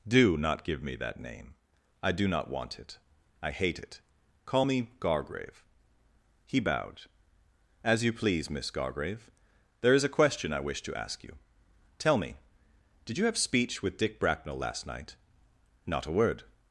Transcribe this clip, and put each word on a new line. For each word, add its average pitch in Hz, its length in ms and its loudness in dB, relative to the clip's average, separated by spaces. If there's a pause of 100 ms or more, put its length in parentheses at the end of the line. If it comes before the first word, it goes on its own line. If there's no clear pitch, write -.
"Do 107 300 6
not 76 260 0
give 73 180 -4
me 69 140 -6
that 58 240 -8
name. 60 360 -14 (460)
I 95 100 0
do 95 160 2
not 85 220 0
want 65 300 -8
it. - 180 -18 (440)
I 78 100 -4
hate 90 280 -2
it. - 220 -16 (440)
Call 131 200 2
me 131 260 0 (100)
Gargrave." 76 640 -4 (840)
He 135 140 0
bowed. 62 420 -2 (840)
"As 113 200 4
you 117 80 4
please, 95 380 0
Miss 73 200 -4
Gargrave. 73 600 -6 (500)
There 123 140 6
is 139 100 6
a 143 40 0
question 139 440 2
I 71 80 -2
wish 69 220 -4
to - 160 -8
ask - 260 -8
you. - 140 -18 (600)
Tell 156 180 4
me, 71 200 -4 (680)
did 113 120 -6
you 196 80 2
have 226 120 0
speech - 460 2
with 92 140 -2
Dick 110 220 0
Bracknell 78 380 0
last 62 300 -4
night?" 67 300 -10 (680)
"Not 73 220 -2
a 76 40 -6
word." 87 320 2 (280)